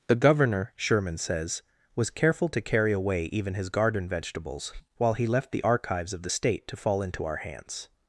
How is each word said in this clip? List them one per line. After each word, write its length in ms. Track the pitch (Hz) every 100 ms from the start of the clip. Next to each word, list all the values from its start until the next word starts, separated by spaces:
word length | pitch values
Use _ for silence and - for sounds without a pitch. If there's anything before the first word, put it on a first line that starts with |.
| -
The 80 |
governor, 580 | 120 135 151 135 98 95
Sherman 440 | - - 110 92 82
says, 420 | - 85 82 - _ _ _
was 140 | - -
careful 400 | - 160 160 170
to 120 | -
carry 300 | - 113 107
away 340 | 98 95 90
even 280 | 82 107 98
his 160 | 95 95
garden 400 | 104 110 107 90
vegetables, 640 | 87 - - 78 71 - - _ _
while 180 | 117
he 120 | 110 117
left 240 | 123 -
the 120 | 139
archives 520 | 107 120 - 90 87
of 80 | 92
the 100 | 87
State 380 | - - - -
to 100 | 107
fall 240 | 110 98
into 240 | 95 -
our 120 | 82 76
hands. 520 | - 64 - - - _